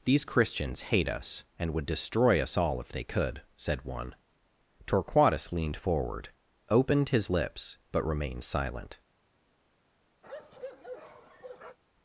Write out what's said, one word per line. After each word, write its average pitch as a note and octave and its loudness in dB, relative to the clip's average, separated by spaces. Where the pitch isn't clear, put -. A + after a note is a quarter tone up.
These C3+ 4
Christians - 0
hate F2 4
us, - -4
and E2 -2
would D#2 0
destroy F#2 2
us - 0
all D2+ 0
if - -10
they B1 -6
could," C2+ -2
said C#2 -2
one. B1+ -8
Torquatus G2+ 2
leaned D#2+ -2
forward, C2+ -2
opened C#3 4
his A2+ 0
lips, - -2
but D#2 0
remained C#2 -2
silent. B1 -4